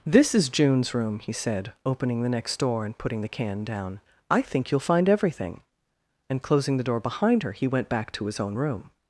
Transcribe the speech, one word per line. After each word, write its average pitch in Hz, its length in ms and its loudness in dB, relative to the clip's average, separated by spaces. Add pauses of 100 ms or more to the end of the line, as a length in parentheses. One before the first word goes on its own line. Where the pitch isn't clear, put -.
"This 220 280 6
is 175 160 4
June's 131 460 2
room," 110 240 -2
he - 120 -8
said, 110 420 -4 (120)
opening 123 380 -2
the 123 100 0
next - 240 -4
door 113 300 -2
and 110 100 -10
putting - 240 -6
the 107 80 -6
can 104 340 -4
down; 101 380 -6 (300)
"I 202 100 4
think - 300 -2
you'll 143 80 2
find 175 280 2
everything." 196 540 0 (680)
And 131 120 -2
closing 139 360 2
the 123 100 -2
door 117 140 0
behind 220 420 2
her 101 100 -4
he 131 140 -4
went 127 240 0
back 117 220 -2
to 104 160 -6
his 104 120 -6
own 101 180 -4
room. 127 340 -4 (200)